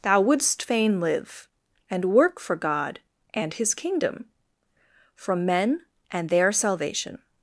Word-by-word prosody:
Thou 195 -1 +5
wouldst 290 +6 +3
fain 220 -5 +1
live 165 -2 -4 0.4
and 185 -1 -3
work 265 - +5
for - - -3
God - - -3 0.3
and 160 -8 -3
His 230 +2 +1
kingdom, 325 -8 -3 0.9
from 180 -2 -3
men 195 - +1 0.3
and 175 -4 -4
their 180 +3 +4
salvation. 195 -8 -1
200 Hz, 130 wpm, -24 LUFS, 180-245 Hz, 0.9 s, Thou